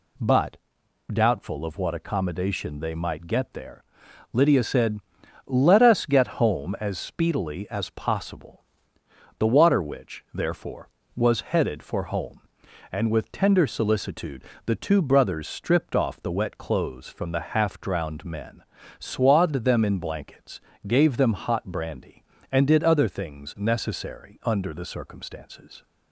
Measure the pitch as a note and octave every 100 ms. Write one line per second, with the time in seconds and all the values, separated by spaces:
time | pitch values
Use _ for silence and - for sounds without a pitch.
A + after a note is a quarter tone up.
0 | _ _ A2+ B2+ D2 - _ _ _ _
1 | - G#2+ A2+ A2+ - D2 D#2+ D#2 F2+ D#2+
2 | - G2+ F#2 E2+ F#2+ F#2+ G2 D2 D#2+ D#2+
3 | E2+ D#2 E2+ A#2 C3 - C2 - _ _
4 | - - - A#2 C#3+ C#3 A#2+ B2+ A2+ G#2+
5 | _ _ - - - B2+ C#3+ G#3 A#3+ G#3
6 | - C3+ B2 - A2+ E2+ F2 G#2+ G#2 F#2+
7 | - - E3 C#3+ D#2+ D#2 G2+ G#2+ F#2 -
8 | - G#2 - - - - _ _ _ _
9 | _ _ - _ A2 C3 E3+ A#2+ D2+ C2+
10 | - - _ - E2 E2+ - B1+ - _
11 | _ - A#2+ A2+ - E3+ A2+ D2 - G#2
12 | F#2 G2+ D2 - _ _ _ - - G2
13 | A2+ A2 - - G3+ F#3+ C#3+ - G#2+ G#2+
14 | - E2+ D#2+ C2+ - - - A2+ - G3+
15 | C#3 C#3 A2+ D#2+ D#2+ - - E3+ _ G#2+
16 | D2 - F2 F2+ G#2 - - G#2 D#2+ B1+
17 | - - F2+ E2 - G#2+ G#2 - - F2
18 | D#2+ D#2 E2 D#2 C2 - _ _ - -
19 | - - C3 D3 F3 C#3+ A#2 A#2+ G#2+ G2
20 | E2 D#2 D2 - - - _ _ G2 B2
21 | D#3 B2 B2 G2+ - A#2 - E2+ E2 C#2
22 | - - _ _ _ C3+ C#3 D#3 E3 D#3
23 | A#2 - E2 C#2+ C#2+ - G#2 A#2 - F#2
24 | - A#1+ - - - G#2 F2+ D#2 F2 E2
25 | C#2+ F2 - F2 - - - - _ _
26 | _